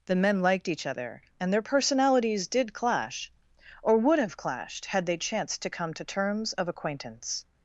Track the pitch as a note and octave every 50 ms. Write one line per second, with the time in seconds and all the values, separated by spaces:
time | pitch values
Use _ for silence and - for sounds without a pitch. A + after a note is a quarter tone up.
0 | _ - F#3 F#3 F#3+ G3+ G#3 F#3+ F3+ F#3 F#3+ F#3 _ F#3+ D#3+ - - C#3+ C3 B2
1 | B2 A#2 G#2+ - _ _ _ _ F3+ F#3 G3 A3 G#3+ - C#4 C#4 B3+ - C#4+ C4
2 | C4+ C4+ C4 B3+ A3+ A3+ G#3+ G3+ F3 - - B3 C4 G#3+ - - - A#3+ G#3+ C#3+
3 | A2 A#2 - - - - _ _ _ _ _ _ _ - - - - - A3+ A3+
4 | A3+ C#4 E4 D#4 A#3+ F3 - - - D#3+ C3 A#2+ E2+ - - - - - - G3
5 | F3+ F3 F3 E3+ - - A3 G#3 D#3+ - - - - F3+ - - F3 E3 D#3 -
6 | E3 - - G3 G3 G3+ G#3 G#3+ A3 G#3 - - F3+ F3 - - - D#3+ D3 C3+
7 | - A#2+ A2+ A2+ - - - - - _ _ _